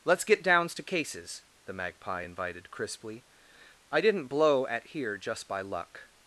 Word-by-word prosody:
"Let's - - +4
get 425 - +5
downs 170 -2 +6
to - - -9
cases!" 175 -7 -4 0.2
the - - -10
Magpie 90 -1 -6
invited 90 0 -8
crisply. 110 +1 -9 0.6
"I - - +3
didn't 195 -11 +3
blow 140 -2 +4
at 115 0 -4
here 130 -10 -5
just 110 +4 -6
by 95 0 -4
luck. 100 0 -9
125 Hz, 165 wpm, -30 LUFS, -, 0.6 s, downs